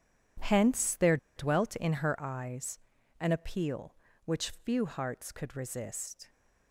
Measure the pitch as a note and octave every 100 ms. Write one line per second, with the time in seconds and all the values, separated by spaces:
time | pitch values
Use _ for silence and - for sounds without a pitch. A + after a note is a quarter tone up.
0 | _ _ _ - - G3+ A3+ C4 - -
1 | F3 D#3 _ - C#3 D3+ A3+ - E3 D3
2 | D3+ - C#3+ C3 B2+ B2 - - _ _
3 | _ _ E3 E3 - F#3+ D#3 C3 - _
4 | _ _ - D#3+ - - - B3 F#3+ -
5 | C3 - - - C#3+ C3+ B2+ B2 G#2+ -
6 | - - - _ _ _ _